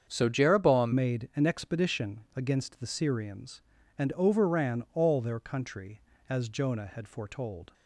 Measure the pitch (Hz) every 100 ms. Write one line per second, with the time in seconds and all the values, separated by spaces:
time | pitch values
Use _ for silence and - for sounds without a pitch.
0 | _ - 120 120 143 202 170 127 117 127
1 | 127 120 113 - 151 - - 165 180 -
2 | 107 110 - - 127 135 - - 120 -
3 | 156 120 104 98 120 - _ _ _ -
4 | 139 - 185 214 190 165 135 117 - 165
5 | 165 139 117 117 - 135 123 101 95 107
6 | _ _ _ 131 117 107 135 113 101 -
7 | 104 - 104 - 120 90 85 _